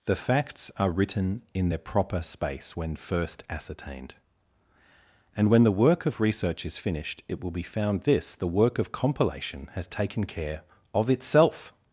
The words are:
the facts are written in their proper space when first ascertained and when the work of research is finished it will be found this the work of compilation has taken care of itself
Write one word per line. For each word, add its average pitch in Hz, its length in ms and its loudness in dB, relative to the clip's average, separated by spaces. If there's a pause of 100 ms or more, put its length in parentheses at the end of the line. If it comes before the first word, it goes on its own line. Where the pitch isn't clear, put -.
the 98 100 2
facts - 600 -2
are 98 120 2
written 95 540 0 (100)
in 92 160 2
their 85 120 0
proper 92 440 0
space - 540 -6
when 82 180 -4
first - 560 -4
ascertained 71 640 -10 (1200)
and 104 140 4
when 117 140 8
the 107 80 6
work 135 340 4
of 139 140 -4
research 104 440 0
is 80 140 -8
finished - 480 -6
it 82 160 -6
will 90 80 -4
be 85 120 -6
found 104 400 -2
this 120 320 0
the 92 120 -4
work 101 320 2
of - 140 -4
compilation 80 800 -2
has - 160 -6
taken 101 360 -2
care 78 380 -6 (320)
of 110 160 2
itself - 600 2 (200)